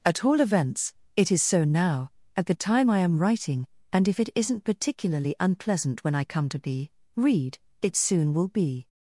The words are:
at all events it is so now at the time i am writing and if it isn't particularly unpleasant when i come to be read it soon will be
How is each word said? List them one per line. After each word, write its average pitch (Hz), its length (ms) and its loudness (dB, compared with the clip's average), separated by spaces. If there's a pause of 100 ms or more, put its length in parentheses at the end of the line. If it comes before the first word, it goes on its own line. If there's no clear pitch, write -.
at 175 220 0
all 294 160 4
events 196 520 0 (220)
it 202 160 2
is 175 120 2
so 175 200 2
now 151 460 0 (240)
at 185 120 -2
the 175 80 0
time 233 360 2
i 196 100 4
am 175 180 2
writing 160 480 0 (260)
and 190 160 2
if 196 100 0
it 226 160 -2
isn't 226 300 -2
particularly 160 760 -2
unpleasant 175 680 -2
when 147 80 0
i 143 100 -2
come 147 260 -4
to 151 80 -6
be 135 320 -6 (260)
read 214 420 0 (240)
it 196 140 -2
soon 156 360 0
will 170 160 0
be 139 380 -4 (180)